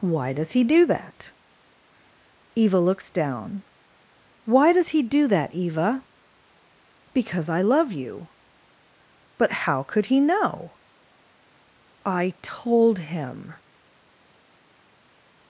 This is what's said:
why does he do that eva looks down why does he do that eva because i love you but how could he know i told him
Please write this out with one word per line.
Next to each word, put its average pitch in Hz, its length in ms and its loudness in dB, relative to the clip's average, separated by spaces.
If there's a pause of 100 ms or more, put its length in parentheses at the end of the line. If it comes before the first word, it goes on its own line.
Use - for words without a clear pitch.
why 147 320 -2
does 151 200 -4
he 254 100 4
do 311 240 4
that - 440 -4 (1200)
eva 208 240 2
looks 180 320 0
down 143 500 -6 (840)
why 277 280 4
does 349 140 2
he 311 160 0
do 277 240 2
that 170 280 0
eva 175 520 -2 (1040)
because 175 380 -4
i 170 100 0
love 254 320 2
you 127 380 -10 (1040)
but - 320 -2
how 139 160 -2
could - 220 -2
he 269 160 2
know 302 560 -2 (1300)
i 185 360 -2
told 233 580 2
him 156 560 -8 (1900)